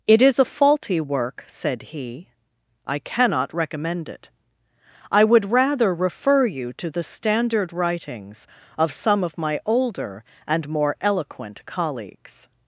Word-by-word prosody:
"It 220 +2 +8
is 265 -1 +7
a 265 - +7
faulty 280 - +2
work," 140 -4 -4
said 125 -4 -4
he; 135 0 -10 0.6
"I 140 +1 -3
cannot 235 - +1
recommend 165 0 -4
it. - - -14 0.8
I 205 +1 +7
would 215 -2 +5
rather 255 -5 +3
refer 250 +10 +2
you 130 - -5
to 170 - -6
the 170 +2 -4
standard 215 -1 -1
writings 160 - -5 0.3
of 160 -2 +1
some 205 +3 +1
of 170 -3 -5
my 155 -2 -2
older 220 - -2 0.2
and 155 -1 -1
more 150 -1 0
eloquent 160 - -3
colleagues." - - -7
175 Hz, 135 wpm, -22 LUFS, 150-220 Hz, 0.8 s, It